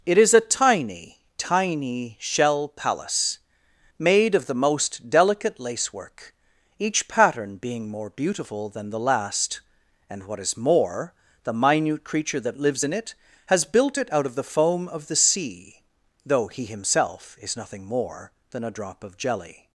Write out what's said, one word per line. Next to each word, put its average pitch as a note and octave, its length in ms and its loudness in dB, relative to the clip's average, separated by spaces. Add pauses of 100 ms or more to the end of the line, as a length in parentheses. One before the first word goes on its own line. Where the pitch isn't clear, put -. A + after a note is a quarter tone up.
It F3 140 4
is G#3+ 160 8
a A3 80 10
tiny, C3+ 760 0 (180)
tiny C#3 800 -2
shell D3 500 2
palace - 720 -4 (640)
made G3 340 4
of E3+ 140 0
the C3+ 80 -4
most C3+ 560 -2
delicate G3 480 4
lacework, - 760 -10 (460)
each G#3 280 -2
pattern A#2+ 500 2
being A#2 300 -8
more G#2+ 220 -8
beautiful C3+ 580 -6
than G#2 220 -10
the A2 100 -6
last; A2+ 600 -2 (480)
and G2+ 140 -12
what G2 160 -8
is - 180 -6
more, A#2+ 560 0 (300)
the A#2+ 100 -4
minute D3+ 500 2
creature D3+ 360 -4
that A#2+ 200 -6
lives C#3+ 240 0
in C#3+ 120 -2
it A3+ 200 -8 (340)
has F3+ 180 2
built C#4 340 2
it C4 160 -4
out D3 160 2
of A#2+ 80 -6
the C3+ 80 -2
foam F3 460 0
of D3+ 180 -10
the D#3+ 80 -6
sea, G#2 680 -2 (420)
though B2 220 2
he B2+ 160 -8
himself G2+ 760 -2
is G#2 160 -8
nothing G2+ 280 -12
more G2+ 480 -6 (180)
than A#2 140 -8
a A2+ 80 -6
drop G2+ 320 -10
of F#2+ 120 -16
jelly. G#2 600 -6